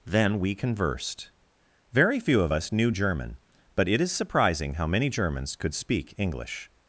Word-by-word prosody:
Then 105 -1 +3
we 95 +2 -1
conversed. 105 -4 -3 0.6
Very 150 - +5
few 150 - +3
of 80 -3 +1
us 80 +5 -1
knew 115 +2 +3
German, 85 - -2 0.4
but 95 -2 +2
it 110 - +3
is 180 +1 +1
surprising 80 - +1
how 80 -1 -2
many 110 - +2
Germans 70 - -2
could - - -4
speak - - -3
English. 80 -12 -5
95 Hz, 165 wpm, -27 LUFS, 80-115 Hz, 0.6 s, Very